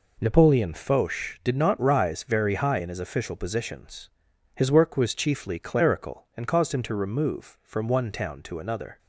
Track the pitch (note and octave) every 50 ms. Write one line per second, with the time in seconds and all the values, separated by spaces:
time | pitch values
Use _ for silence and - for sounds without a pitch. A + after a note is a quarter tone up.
0 | _ _ _ - - A2+ - E3 D#3+ D#3 C#3+ B2 G#2 E2+ D#2 - - - C#3 C3
1 | G2 E2 - - - - - - _ B2 B2 C3+ D3+ F3+ - - B2 C3+ C#3+ B2+
2 | F#2+ E2+ D#2+ - - - A#2 A2 G#2+ G2+ G2+ - C#3 C#3+ C3+ F#2+ F2 F2 F2 F2+
3 | F2 - - C3+ A#2 - F2+ - - F2 G#2 A#2 - - E2+ C2 A#1 - - -
4 | - _ _ _ _ _ _ _ _ _ _ - C3 C3 C#3+ D#3 E3 - - C#3
5 | B2 A2 - - - D3+ C#3+ - - G2 F2+ E2 - - - F3 F3 D3 G2 -
6 | - D2+ B1+ - _ _ _ - A#2 - - E3+ D#3+ - - B2+ A#2 - A2+ G2+
7 | G2 G2 G#2+ C#3 D#3 B2+ D#2 - - - - _ _ _ - A2 A2 A2+ B2 B2+
8 | B2 A2 F#2 - G#2 D#2+ C#2+ C#2 - - F2 D#2+ D#2+ G#2 A2+ G#2 - - - _
9 | _